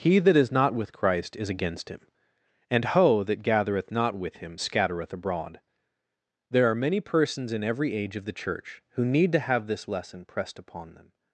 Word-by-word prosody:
He 175 +4 +7
that 195 -1 +7
is 140 -6 +6
not 130 +1 +4
with 110 -4 -5
Christ 95 -4 0
is 110 - -6
against 90 -3 -5
him, - - -14 0.6
and 120 -1 +3
ho 150 - +5
that 105 +2 -3
gathereth 105 -4 +1
not 115 -1 0
with 95 -2 -8
him 85 -1 -13
scattereth 85 -1 -1
abroad.'' 95 -1 -6 0.9
There 125 -2 +5
are 110 - +1
many 150 - 0
persons 145 -8 0
in 110 -2 -3
every 115 +3 -1
age 100 -1 -4
of 105 - -7
the 105 - -6
Church, - - -8
who 125 - -1
need 160 +8 +3
to 160 -6 +3
have 120 -4 0
this 110 - -5
lesson 90 0 -7
pressed - - -7
upon 85 -1 -15
them. - - -27
110 Hz, 195 wpm, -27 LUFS, 95-130 Hz, 0.9 s, He